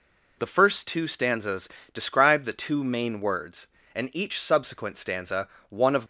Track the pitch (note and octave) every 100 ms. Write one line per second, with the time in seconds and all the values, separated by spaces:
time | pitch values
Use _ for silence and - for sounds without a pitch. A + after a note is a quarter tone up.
0 | _ _ _ _ A2+ - G3+ - - E3
1 | D#3+ - B2 A#2 G#2 F#2+ - - - -
2 | - C3 C#3 D3+ B2 - - D3 C3+ A#2+
3 | A#2+ G#2+ G2+ F#2 D2+ - - _ _ -
4 | B2+ E3 G3 - - D#3 B2+ - G#2 F#2
5 | - F#2 F2+ F#2+ G2 - _ G2+ C3 C#3